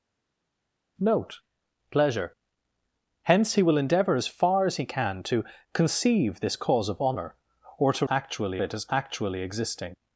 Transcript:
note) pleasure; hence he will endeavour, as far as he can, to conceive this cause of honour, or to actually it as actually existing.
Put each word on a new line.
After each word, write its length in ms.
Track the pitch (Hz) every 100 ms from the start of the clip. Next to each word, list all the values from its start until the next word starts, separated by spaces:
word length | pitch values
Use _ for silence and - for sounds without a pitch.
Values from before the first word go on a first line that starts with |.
| _ _ _ _ _ _ _ _ _ -
note) 420 | 196 196 98 - _ _ _ _ _
pleasure; 420 | 143 147 110 87 _ _ _ _ _ _ _ _ _
hence 280 | - 185 220
he 80 | -
will 160 | 170 147
endeavour, 380 | 135 170 196
as 120 | 131 -
far 380 | - 180 190
as 120 | 190 -
he 100 | 127
can, 360 | - 110 95
to 220 | - 120 - - _
conceive 680 | - 165 - 240 226 113 -
this 160 | 104 -
cause 320 | - 127 104
of 100 | 95
honour, 360 | 131 120 85 _ _ _ - -
or 140 | 135
to 140 | - 139
actually 540 | 135 - - 101 92
it 100 | 92
as 140 | 107 -
actually 540 | 135 - - 104 92
existing. 520 | 92 107 113 - 87 85 _